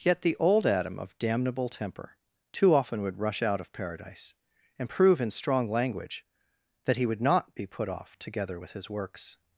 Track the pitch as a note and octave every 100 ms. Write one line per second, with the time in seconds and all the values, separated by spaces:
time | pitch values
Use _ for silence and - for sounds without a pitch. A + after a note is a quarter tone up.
0 | F3 F3 E3+ - E3+ G#3+ D#3+ F#2+ F2+ F#2
1 | G2 _ A2+ A#2 B2+ B2 B2 - F#2+ -
2 | - _ _ _ _ - F#3+ D3 B2+ A2
3 | G2 F#2+ G#2+ G2+ A2 G2+ F2 - F#2 E2+
4 | F#2+ G2 - _ _ _ _ - B2 -
5 | F#3+ D#3+ A#2 - - C3 A2+ A2+ B2+ F#2+
6 | F2+ - _ _ _ _ _ _ - A#2+
7 | A#2 G#2+ B2+ F3+ - - G2+ - G2+ F#2
8 | - _ - G#2+ F#2+ F2 F2+ G#2 - G#2
9 | F#2+ - - - _